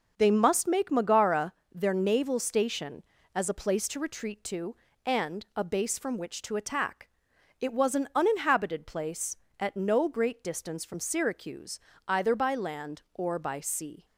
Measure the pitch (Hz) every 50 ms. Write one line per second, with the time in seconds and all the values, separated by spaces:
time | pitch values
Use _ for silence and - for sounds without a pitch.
0 | _ _ _ - 214 208 208 214 214 277 349 - - 359 339 381 392 - 285 247
1 | 220 190 214 220 214 185 170 151 151 180 _ _ _ _ - 180 196 196 190 190
2 | 190 202 214 254 285 277 262 233 - - - 220 214 233 - - 160 139 143 -
3 | - _ _ _ _ _ _ 185 190 185 196 - - 208 190 220 - - - 285
4 | 302 - - - - 214 208 _ _ - 202 170 170 196 240 _ _ _ _ _
5 | _ 254 262 226 170 151 165 208 - _ _ 220 202 170 - 190 202 233 - -
6 | - 269 254 - 175 - - - - - 220 208 208 - 262 277 226 - - _
7 | - _ _ _ _ _ _ _ _ _ _ _ - - 226 240 269 262 240 277
8 | 277 - _ 285 330 440 466 359 285 285 269 226 202 175 165 151 - - - 165
9 | 156 156 165 - - - - _ _ _ _ - 196 196 _ 196 190 202 214 247
10 | 320 330 269 226 226 247 240 _ _ 180 160 - - 175 160 160 - - 180 170
11 | - - - 330 330 233 180 - - 160 135 - - - - - _ - - -
12 | _ - 190 190 190 226 233 214 262 262 277 254 196 165 151 147 147 147 151 -
13 | _ _ _ - 180 175 170 175 156 147 139 151 147 - - - 160 147 - -
14 | _ _ _